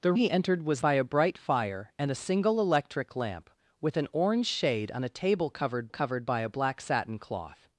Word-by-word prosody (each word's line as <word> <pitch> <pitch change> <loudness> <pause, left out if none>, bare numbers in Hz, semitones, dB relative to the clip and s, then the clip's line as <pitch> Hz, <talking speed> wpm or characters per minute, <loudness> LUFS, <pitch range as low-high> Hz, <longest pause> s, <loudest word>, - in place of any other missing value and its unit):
The 180 0 +4
he 225 -1 +4
entered 180 -1 +2
was 150 -4 0
by 145 +3 +4
a 135 -1 +4
bright 150 +7 +2
fire, 105 -2 -1
and 145 -1 -1
a - - 0
single 200 - +2
electric 145 -8 +1
lamp 105 -9 -5 0.3
with 155 +1 -1
an 150 -3 +1
orange 210 +9 +2
shade 105 - +1
on 125 +1 -4
a - - -2
table 185 -2 +1
covered 125 -5 -4
covered 125 -1 -3
by 125 -3 0
a 110 0 -3
black 135 +3 -2
satin 110 -1 -2
cloth. 100 - -10
145 Hz, 210 wpm, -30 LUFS, 120-180 Hz, 0.3 s, The